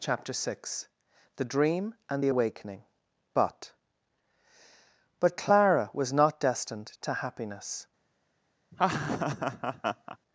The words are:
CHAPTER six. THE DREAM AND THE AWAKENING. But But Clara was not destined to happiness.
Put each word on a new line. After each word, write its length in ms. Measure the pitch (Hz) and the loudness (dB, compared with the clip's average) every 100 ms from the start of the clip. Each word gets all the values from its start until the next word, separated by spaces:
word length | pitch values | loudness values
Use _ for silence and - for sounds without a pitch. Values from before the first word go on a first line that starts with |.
CHAPTER 320 | - 123 - | -2 -4 -4
six. 540 | 127 - 107 - - - _ _ _ _ | -6 -6 -6 -10 -12 -14 _ _ _ _
THE 100 | - | -8
DREAM 480 | 123 135 151 175 208 220 - | -2 2 2 2 -4 -10 -6
AND 160 | 139 | 0
THE 60 | 139 | 2
AWAKENING. 580 | 127 113 - 104 98 _ _ _ _ _ | 2 0 -2 -14 -14 _ _ _ _ _
But 400 | - 98 - - _ _ _ _ _ _ _ _ _ - - _ _ _ _ | 2 2 0 -20 _ _ _ _ _ _ _ _ _ -20 -20 _ _ _ _
But 180 | 180 170 | 0 0
Clara 500 | - 202 202 151 101 | 4 6 6 4 2
was 180 | - 127 | -2 0
not 260 | 139 156 - | 4 4 4
destined 500 | 135 120 - 110 107 - | 0 0 -6 -10 -12 -10
to 140 | - | -6
happiness. 720 | 127 131 - 110 101 - - - _ _ _ _ _ _ _ _ - 185 156 143 - 147 135 123 - 120 - 107 - - - _ | -4 -6 -8 -10 -10 -12 -14 -14 _ _ _ _ _ _ _ _ -2 0 0 -4 -4 -4 -4 -6 -4 -8 -4 -6 -6 -12 -20 _